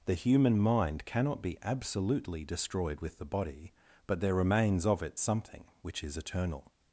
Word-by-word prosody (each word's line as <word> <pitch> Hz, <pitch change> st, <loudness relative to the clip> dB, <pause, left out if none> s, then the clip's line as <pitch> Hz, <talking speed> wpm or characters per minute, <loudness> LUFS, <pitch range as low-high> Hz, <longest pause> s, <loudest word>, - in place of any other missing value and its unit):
The 95 Hz, -, +1 dB
human 125 Hz, +4 st, +5 dB
mind 100 Hz, -9 st, +2 dB
cannot 135 Hz, +5 st, -1 dB
be 90 Hz, -3 st, -5 dB
absolutely 110 Hz, -, -2 dB
destroyed 85 Hz, -1 st, -3 dB
with 80 Hz, 0 st, -8 dB
the -, -, -9 dB
body, 80 Hz, -2 st, -5 dB, 0.4 s
but -, -, -1 dB
there 100 Hz, -2 st, +1 dB
remains 95 Hz, 0 st, +3 dB
of 105 Hz, -2 st, +3 dB
it -, -, -6 dB
something 110 Hz, 0 st, -2 dB, 0.2 s
which -, -, -7 dB
is 75 Hz, -2 st, -7 dB
eternal. 85 Hz, -6 st, -5 dB
95 Hz, 165 wpm, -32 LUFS, 80-110 Hz, 0.4 s, human